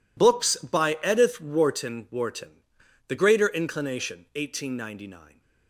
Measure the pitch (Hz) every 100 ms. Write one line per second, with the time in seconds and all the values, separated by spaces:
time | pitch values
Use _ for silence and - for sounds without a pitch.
0 | _ - 226 240 - - 139 160 156 156
1 | 180 220 240 - 151 151 151 - 127 117
2 | 101 120 117 - 78 76 _ _ _ _
3 | - 131 196 220 208 165 165 156 143 127
4 | - 87 87 147 147 - 139 123 110 104
5 | 101 87 76 _ _ _